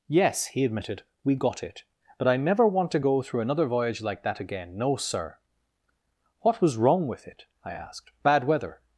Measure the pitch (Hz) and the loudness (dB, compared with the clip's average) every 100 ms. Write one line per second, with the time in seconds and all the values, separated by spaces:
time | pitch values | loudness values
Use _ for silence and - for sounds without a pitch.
0 | _ 156 185 - - 127 135 107 - 98 | _ 2 2 0 -6 -2 -2 -2 -6 -10
1 | _ _ 139 135 131 - - - _ _ | _ _ -2 0 -2 -4 -12 -14 _ _
2 | _ _ 127 127 147 208 226 185 175 160 | _ _ 2 2 2 4 4 4 0 0
3 | 135 135 123 123 113 113 143 120 120 110 | 2 0 0 -4 -2 0 0 0 -2 -2
4 | 107 98 107 101 95 98 87 92 127 131 | -6 -4 -6 -6 -8 -8 -8 -4 -2 -2
5 | - 98 80 - _ _ _ _ _ _ | -4 -6 -8 -14 _ _ _ _ _ _
6 | _ _ _ _ 214 - 170 113 120 185 | _ _ _ _ 0 2 0 4 4 4
7 | 147 95 - - - _ 92 85 80 - | 0 -8 -14 -20 -20 _ -14 -12 -14 -18
8 | _ _ 143 147 127 151 82 - _ | _ _ 2 2 2 -2 -2 -14 _